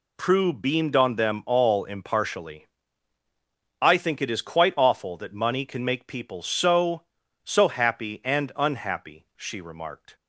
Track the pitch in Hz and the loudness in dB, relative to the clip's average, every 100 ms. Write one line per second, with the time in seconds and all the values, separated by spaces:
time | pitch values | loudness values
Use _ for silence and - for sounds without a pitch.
0 | _ - - 190 190 127 131 160 160 135 | _ -6 2 2 2 0 -2 0 2 2
1 | 127 113 110 107 - 123 120 101 90 101 | 2 2 0 0 0 2 4 2 -2 -10
2 | - 110 104 - 82 76 _ _ _ _ | -2 -2 -2 -6 -12 -16 _ _ _ _
3 | _ _ _ _ _ _ _ _ 147 180 | _ _ _ _ _ _ _ _ 4 4
4 | 170 147 131 113 - 165 180 165 131 - | 0 -2 -2 -4 -2 2 4 6 4 4
5 | 123 82 98 104 113 131 135 127 123 127 | -6 -10 -12 -2 -2 -2 -6 -6 -4 -4
6 | - 127 120 92 - - 175 175 175 165 | -6 -12 -10 -10 -6 0 2 4 2 -4
7 | _ _ _ _ - - 196 - 117 - | _ _ _ _ -2 4 4 4 0 0
8 | 110 107 127 143 139 - 147 131 101 87 | -10 -6 -2 -2 -2 -2 -2 -2 -6 -6
9 | 78 76 _ _ - 101 85 80 78 71 | -8 -20 _ _ -12 -10 -12 -10 -10 -12
10 | - - | -20 -20